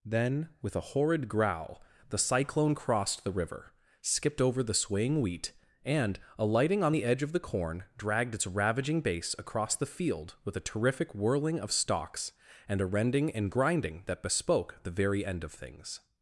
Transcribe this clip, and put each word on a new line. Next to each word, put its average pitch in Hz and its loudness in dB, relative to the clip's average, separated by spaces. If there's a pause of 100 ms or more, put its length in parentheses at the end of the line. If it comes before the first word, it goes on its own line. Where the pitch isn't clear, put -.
Then, 123 0 (140)
with 104 -4
a - -2
horrid 147 2
growl, 101 0 (260)
the 104 -2
cyclone 147 2
crossed 113 0
the 98 -2
river, - -4 (260)
skipped - -2
over 127 4
the 107 -2
swaying 120 2
wheat, 87 -2 (320)
and, 123 0 (200)
alighting 123 4
on 156 4
the 151 2
edge 127 2
of 147 -6
the 175 0
corn, 87 -4 (140)
dragged 110 -2
its - -4
ravaging 117 0
base 87 -2
across - -2
the 135 -2
field 90 -4
with 101 -6
a 90 -6
terrific 127 0
whirling 143 2
of - -4
stalks - -2 (360)
and 98 0
a 95 4
rending 123 2
and 104 0
grinding 120 0
that - -4
bespoke - 0
the 90 -6
very 98 2
end 87 -4
of - -12
things. - -14 (200)